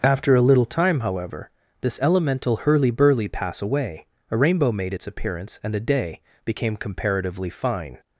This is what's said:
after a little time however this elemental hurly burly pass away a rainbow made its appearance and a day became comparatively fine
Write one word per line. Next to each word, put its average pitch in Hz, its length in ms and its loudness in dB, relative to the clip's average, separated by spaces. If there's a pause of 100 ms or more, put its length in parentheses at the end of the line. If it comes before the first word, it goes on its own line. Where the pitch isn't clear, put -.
after 135 300 4
a 123 80 6
little 127 240 6
time 165 360 0
however 90 500 -6 (300)
this - 180 -2
elemental 139 580 0
hurly 147 320 4
burly 120 380 2
pass - 340 -6
away 107 460 -4 (240)
a 113 60 0
rainbow 151 340 4
made 95 240 -4
its 95 140 -6
appearance 95 580 -6
and 107 100 -2
a 104 60 -2
day 117 400 -2 (240)
became 110 320 -2
comparatively 95 720 -4
fine 87 500 -6 (220)